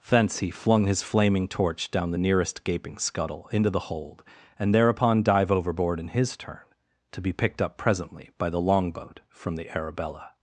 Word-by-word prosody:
Thence 115 -4 +4
he 95 -3 -3
flung 110 +2 +3
his 100 -2 +1
flaming 100 -3 +3
torch 85 -4 -2
down 85 -3 -1
the 85 - -3
nearest 95 0 +1
gaping 85 -2 -4
scuttle - - -4
into 105 0 +2
the 100 - 0
hold, - - -10 0.4
and 100 0 +1
thereupon 115 0 +5
dive 100 -2 +4
overboard 85 -2 0
in 80 +1 -8
his 125 +4 0
turn, - - -13 0.5
to - - -10
be 95 -1 -2
picked - - -2
up - - -2
presently - - -2
by 85 - -1
the 85 +1 -1
longboat 90 -2 0
from 85 - -7
the 80 +1 -9
Arabella. 80 -1 -7
95 Hz, 185 wpm, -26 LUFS, 85-105 Hz, 0.5 s, thereupon